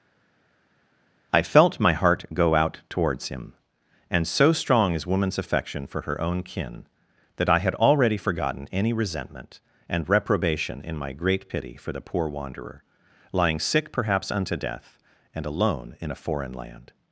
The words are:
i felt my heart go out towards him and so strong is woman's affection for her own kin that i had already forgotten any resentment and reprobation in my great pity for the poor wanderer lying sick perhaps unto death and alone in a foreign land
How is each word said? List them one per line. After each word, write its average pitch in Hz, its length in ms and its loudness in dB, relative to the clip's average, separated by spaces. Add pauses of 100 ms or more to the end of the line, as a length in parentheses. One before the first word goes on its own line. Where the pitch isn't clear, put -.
(1300)
i 85 100 6
felt 160 360 6
my 95 140 4
heart 87 320 2 (100)
go 82 220 4
out 80 320 0
towards 76 400 -2
him 58 240 -10 (580)
and 85 160 2
so 147 260 4
strong 110 420 2
is 80 120 -4
woman's 95 320 0
affection 71 480 -4
for - 140 -6
her 73 200 -6
own 87 220 -2
kin 60 440 -8 (500)
that 90 120 2
i 85 120 6
had 92 160 0
already 120 400 4
forgotten 71 560 -4
any 104 200 0
resentment 80 680 -6 (280)
and 82 200 -2
reprobation 85 720 0
in 80 160 -6
my 69 160 -6
great 90 360 -2
pity 64 300 -8
for - 160 -10
the 69 80 -6
poor 80 300 -2
wanderer 69 520 -10 (480)
lying 85 300 2
sick - 320 -2
perhaps 104 400 -2
unto 98 240 -2
death 58 400 -8 (380)
and 76 100 -6
alone 76 560 -2
in 78 100 -6
a 71 120 -8
foreign 69 320 -4
land 60 400 -14 (180)